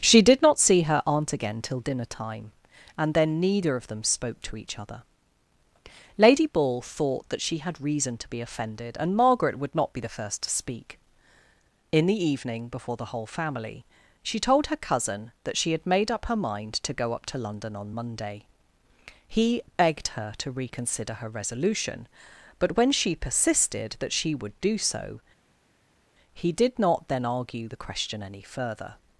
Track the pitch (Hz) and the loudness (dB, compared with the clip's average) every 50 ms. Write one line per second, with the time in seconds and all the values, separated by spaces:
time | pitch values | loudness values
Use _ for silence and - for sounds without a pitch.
0 | - - - 226 190 220 269 262 320 302 294 - - - 190 180 165 156 156 139 | 6 10 10 10 10 10 8 8 8 6 6 6 6 6 6 6 6 4 2 2
1 | - 151 147 151 151 - - - - 104 107 113 - - 135 127 117 143 135 123 | 4 2 0 0 0 -2 -4 -4 -4 -4 -4 -6 -6 -6 -6 -6 -4 -4 -4 -4
2 | 117 _ - - 110 110 110 110 107 107 _ _ _ _ _ - - - _ - | -4 _ -8 -8 -8 -8 -8 -10 -12 -16 _ _ _ _ _ -20 -20 -16 _ -2
3 | 156 156 151 165 156 160 156 160 180 190 202 202 180 156 131 123 - - 110 107 | 0 2 4 4 4 4 2 2 2 2 2 2 2 0 0 -2 -4 -8 -10 -4
4 | 107 - - - - 120 - _ - - - 110 - - - - 104 - 110 113 | -2 -2 -2 -2 -4 -8 -6 _ -10 -10 -10 -10 -10 -12 -12 -12 -12 -12 -14 -16
5 | - _ _ _ _ _ _ _ _ _ _ _ _ _ _ _ _ - - - | -16 _ _ _ _ _ _ _ _ _ _ _ _ _ _ _ _ -20 -20 -20
6 | - - _ - 214 233 277 269 320 294 - 170 143 131 123 123 - - - - | -20 -14 _ 8 8 8 8 8 4 2 2 2 2 2 0 -2 -6 -10 -4 -2
7 | 156 139 131 - - _ - - - - 160 160 143 180 160 143 135 147 151 147 | 0 0 0 -2 -4 _ -8 -6 -4 -4 -4 -4 -4 -8 -8 -4 -4 -2 -2 0
8 | 135 131 120 117 - - 127 117 117 - - - 113 110 107 110 120 120 120 - | -2 -4 -4 -8 -10 -10 -8 -8 -8 -8 -6 -6 -6 -6 -6 -10 -12 -10 -6 -4
9 | 156 170 196 220 247 254 254 240 - 139 - 131 143 143 - 165 139 - _ 127 | -2 0 2 4 6 4 6 4 2 -2 0 -2 -6 -2 0 0 0 0 _ -8
10 | 107 113 - - 110 104 - - - - - - - - 123 113 - - - _ | -8 -8 -8 -8 -8 -8 -6 -8 -6 -4 -4 -4 -4 -6 -10 -10 -12 -18 -20 _
11 | _ _ _ _ _ _ _ _ _ _ _ _ _ _ _ _ _ _ - 156 | _ _ _ _ _ _ _ _ _ _ _ _ _ _ _ _ _ _ 4 4
12 | 160 185 214 220 175 156 139 131 - 120 113 117 117 120 - 123 - - 120 - | 6 4 2 2 2 0 0 0 -2 -6 -6 -6 -8 -10 -10 -10 -6 -6 -6 -6
13 | 120 - - 117 110 - - - 160 156 135 120 110 110 110 120 - _ _ _ | -6 -8 -6 -8 -8 -6 -6 -6 -4 -4 -4 -6 -8 -8 -12 -14 -18 _ _ _
14 | _ _ _ _ _ - - 220 - 240 262 294 294 - 311 - - - 147 120 | _ _ _ _ _ -4 -4 -2 4 4 4 4 4 0 -6 -6 -2 -2 0 0
15 | - - 101 104 110 117 _ _ _ - - - - 165 160 160 _ 180 185 196 | 0 -4 -6 -8 -8 -14 _ _ _ -6 -4 -2 0 0 -2 -2 _ 2 2 2
16 | 214 220 233 214 - - 233 214 196 117 104 104 107 107 107 - - - 131 - | 2 0 -2 -4 -2 -4 -2 -2 -2 -2 -4 -6 -8 -6 -8 -6 -6 -6 -4 -2
17 | 123 117 117 - - - - 131 117 104 107 104 107 110 104 101 101 104 107 117 | -2 -2 -2 -6 -6 -8 -6 -6 -6 -6 -6 -8 -8 -8 -8 -8 -10 -8 -8 -8
18 | 117 120 117 110 110 104 101 104 _ _ _ _ _ _ _ _ _ _ _ _ | -8 -8 -8 -8 -8 -10 -10 -12 _ _ _ _ _ _ _ _ _ _ _ _
19 | _ - - _ _ _ - 220 226 233 240 - - - _ - 180 165 151 - | _ -20 -20 _ _ _ 2 2 4 4 2 -2 -4 -8 _ 2 2 4 2 0
20 | - - - 120 107 107 - - - 143 123 131 131 120 - - 120 - - - | -8 -8 -8 -6 -8 -8 -8 -8 -8 -6 -6 -6 -6 -6 -6 -6 -6 -4 -4 -6
21 | 110 - 110 - 117 110 110 110 101 - 120 120 156 208 220 - - - - - | -6 -8 -8 -10 -10 -8 -8 -6 -6 -6 -4 0 0 0 0 0 -4 -6 -6 -8
22 | 117 - _ - - - - - - - - _ 180 175 - - 233 269 277 - | -14 -16 _ -20 -20 -20 -20 -20 -20 -20 -2 _ -2 0 4 4 4 4 4 2
23 | - 202 160 - - - - - - 330 311 - - - - 107 110 107 - - | 0 0 -2 -2 -4 -2 0 2 2 4 4 4 2 0 -2 -6 -6 -8 -8 -8
24 | - - - - - 165 151 123 104 104 - _ - 202 220 196 - - - 110 | -6 -4 -4 -2 -2 -2 -2 -2 -6 -10 -8 _ 0 0 0 2 -2 -2 -4 -4
25 | 98 101 107 113 _ _ _ _ _ _ _ _ _ _ _ _ _ _ _ _ | -8 -10 -12 -14 _ _ _ _ _ _ _ _ _ _ _ _ _ _ _ _
26 | _ _ _ _ _ _ _ - - 170 160 - 233 254 - - 208 175 165 - | _ _ _ _ _ _ _ -4 -2 -2 2 2 2 2 2 0 2 2 2 0
27 | - - 139 127 120 120 123 127 123 - - 117 113 110 - _ - - 95 - | -2 -4 -2 -2 -2 -2 -2 -4 -4 -6 -8 -10 -10 -10 -12 _ -12 -10 -6 -6
28 | - - - 107 101 95 101 98 - - - 139 127 117 110 - - - - - | -6 -6 -6 -10 -10 -10 -12 -16 -16 -12 -8 -6 -6 -6 -6 -8 -10 -14 -14 -20
29 | _ _ _ | _ _ _